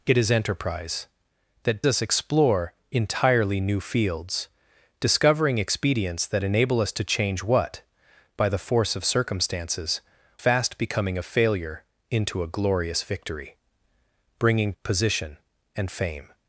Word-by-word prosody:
It 135 -2 +5
is 120 -1 +4
enterprise 95 -7 -2 0.6
that 115 -4 -1
us 125 -5 +4
explore 115 - +2 0.2
entirely 115 -4 +2
new 100 +1 -1
fields, 90 -3 -2 0.5
discovering 150 -3 +4
expedients 100 -5 0
that 105 -2 -2
enable 115 +5 +2
us 105 - 0
to 110 - -3
change 100 -1 0
what, 120 +6 +1 0.6
by 105 -1 +2
the 100 - -1
force 115 +2 +1
of 95 -2 -4
circumstances, 90 -7 0 0.3
fast 125 0 +2
becoming 105 -5 -2
a 90 - -3
failure 95 -7 0 0.3
into 105 -5 -1
a 85 - -6
glorious 90 -3 -1
victory, - - -8 0.8
bringing 110 -4 +2
position, 95 -8 0 0.4
and 95 -3 -4
fame. 75 -8 -5
100 Hz, 125 wpm, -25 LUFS, 90-115 Hz, 0.8 s, It